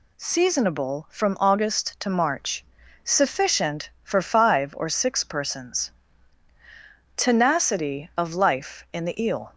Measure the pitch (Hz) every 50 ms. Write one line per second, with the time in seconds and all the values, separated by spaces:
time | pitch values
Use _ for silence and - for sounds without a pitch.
0 | _ _ _ - - - - 339 359 370 349 294 226 185 151 139 135 131 139 147
1 | 160 - - - 214 202 196 - 196 196 196 208 214 214 214 - - - - _
2 | - 202 185 180 165 147 139 - - - - - _ - _ - - - - _
3 | _ - - - 285 262 - - 392 370 - - 185 151 147 151 - - _ _
4 | _ - - 196 175 - - 220 226 226 175 139 139 139 - - 156 160 - -
5 | - 254 254 - - _ - 147 143 - - 135 127 123 - - - - _ _
6 | _ _ _ _ _ _ _ _ _ _ _ _ - - - - - - - _
7 | _ _ _ - - 254 240 226 233 262 311 339 - - 220 180 156 143 139 143
8 | 147 - _ - 170 165 160 180 196 175 139 131 165 - - - - _ - 170
9 | 165 175 - - 226 220 160 113 - - -